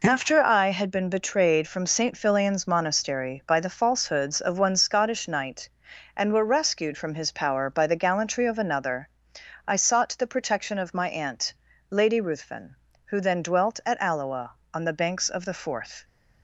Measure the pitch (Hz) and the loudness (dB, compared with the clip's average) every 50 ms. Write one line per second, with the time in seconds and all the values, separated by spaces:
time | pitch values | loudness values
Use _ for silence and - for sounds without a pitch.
0 | - 226 262 254 - - 311 311 - - 226 202 190 196 190 180 208 190 185 190 | 6 4 4 4 2 4 4 6 6 6 6 6 4 2 0 -2 -4 -2 -2 -2
1 | 185 180 190 185 - - - 202 185 170 160 156 156 - - 185 185 - - - | -2 0 -2 -2 -4 -2 2 4 6 6 6 4 2 0 -4 -4 -2 0 0 0
2 | 226 247 - - - 208 202 202 202 202 196 185 - 185 175 170 165 156 - - | 0 0 -2 0 0 2 2 4 2 0 0 -2 0 2 2 2 2 0 -2 -2
3 | - - 139 135 131 131 131 135 _ - 160 165 170 185 - - 233 233 254 247 | -2 -2 -4 -4 -4 -6 -8 -10 _ 2 2 2 2 -2 -2 0 2 2 2 0
4 | - - 160 143 139 143 151 - - - 175 185 196 190 190 180 - - - 208 | -2 0 0 0 0 0 -4 -4 -2 -2 0 2 2 2 4 2 0 2 2 2
5 | 214 220 226 - - - 160 143 135 135 - - - - _ _ _ - - - | 2 2 -2 -6 -6 -4 -4 -4 -4 -6 -10 -14 -18 -18 _ _ _ -20 -20 -20
6 | - - _ - 202 208 208 220 220 214 254 302 311 - - - 165 151 147 - | -20 -14 _ -2 0 2 4 2 4 4 2 2 2 0 -2 -2 -4 -6 -4 -4
7 | - 160 151 160 160 - - - 160 143 135 135 135 135 - 165 156 156 170 165 | -6 -6 -6 -4 -6 -6 -4 -2 0 0 0 0 -2 -2 0 0 2 2 2 2
8 | - 180 185 202 220 208 - 247 240 240 220 226 214 175 147 139 135 135 127 127 | 2 2 2 0 -2 -2 -2 0 0 0 0 -2 -2 -2 -2 -2 -2 -2 -4 -4
9 | 135 _ _ _ _ _ _ - - - - - _ - 202 190 - - 240 233 | -8 _ _ _ _ _ _ -20 -20 -20 -20 -10 _ -2 -2 0 2 2 2 2
10 | 233 - - - 175 233 - 254 - - 214 196 - - 214 196 185 170 - 180 | 2 0 -2 -4 -4 -2 -2 -4 0 0 -2 -2 -2 -6 -6 -6 -6 -4 -4 -4
11 | 180 170 - 160 151 135 120 - - - - _ _ _ _ _ _ _ 196 202 | -4 -2 -4 -4 -6 -6 -6 -6 -8 -8 -8 _ _ _ _ _ _ _ 2 2
12 | 214 220 226 233 208 170 151 143 - _ - 110 98 - 135 _ _ _ _ _ | 4 4 2 2 0 -2 -4 -6 -6 _ -14 -14 -14 -18 -20 _ _ _ _ _
13 | _ - - 202 185 190 180 175 156 170 180 180 190 226 - - _ - - - | _ -6 -4 -2 0 0 0 0 0 2 2 2 2 2 -2 -4 _ -4 -2 0
14 | 196 185 160 151 139 135 135 127 120 - - _ _ _ - 160 165 165 156 156 | 0 0 0 -2 -2 -4 -6 -6 -8 -10 -14 _ _ _ -8 -4 -4 -4 -2 0
15 | 170 170 185 - - - - 180 175 190 175 - - 160 131 113 - - - - | -2 -2 -2 -4 -4 -4 -4 -6 -6 -6 -8 -6 -6 -6 -6 -6 -8 -12 -16 -20
16 | - _ _ _ _ _ _ _ | -20 _ _ _ _ _ _ _